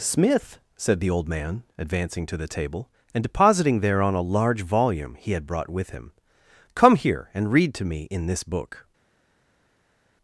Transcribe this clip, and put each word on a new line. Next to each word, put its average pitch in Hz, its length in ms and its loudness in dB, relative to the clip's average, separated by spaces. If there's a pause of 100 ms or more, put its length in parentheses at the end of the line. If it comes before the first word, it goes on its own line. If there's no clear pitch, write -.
"Smith," - 560 0 (180)
said 101 240 0
the 92 120 0
old 87 180 -2
man, 80 320 -4 (160)
advancing 87 480 -4
to - 100 -8
the 78 120 -8
table, 80 420 -8 (240)
and 117 80 -2
depositing 156 600 2
thereon 98 340 2
a 87 140 -2
large 107 340 0
volume 87 500 0
he - 200 -6
had 80 120 -4
brought 82 240 -6
with 90 220 -6
him, - 200 -14 (640)
"come 240 220 8
here, 101 400 -2
and 104 160 -2
read 151 200 4
to 101 140 -6
me 78 240 -6
in 90 160 -4
this 87 180 -2
book." - 440 -8 (1400)